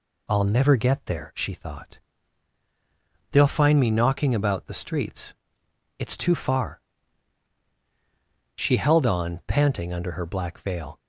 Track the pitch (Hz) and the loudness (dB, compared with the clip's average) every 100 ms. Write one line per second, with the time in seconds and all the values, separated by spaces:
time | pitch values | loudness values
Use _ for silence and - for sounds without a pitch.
0 | _ _ - 104 101 113 131 127 123 143 | _ _ -2 0 2 2 4 4 2 0
1 | - 80 80 - - - - 76 - - | -2 -6 -6 -8 -6 -6 -10 -12 -14 -20
2 | _ _ _ _ _ _ _ _ _ _ | _ _ _ _ _ _ _ _ _ _
3 | _ _ _ 139 143 - 147 151 120 110 | _ _ _ 4 4 4 4 4 4 2
4 | 123 135 139 113 104 98 - 98 - 156 | 2 2 0 0 0 -2 -4 -8 -4 -4
5 | 113 - - - _ _ _ _ _ _ | -4 -8 -10 -14 _ _ _ _ _ _
6 | 117 - - 160 - 131 90 - _ _ | -6 -2 0 0 0 -2 -4 -10 _ _
7 | _ _ _ _ _ _ _ _ _ _ | _ _ _ _ _ _ _ _ _ _
8 | _ _ _ _ _ - - 123 127 160 | _ _ _ _ _ -8 -2 0 2 2
9 | 123 90 87 85 - - 147 - 85 87 | 2 0 -2 -6 -2 0 0 0 -4 -4
10 | 90 82 85 92 90 - 98 87 73 - | -6 -6 -4 -4 -4 -6 -6 -6 -8 -12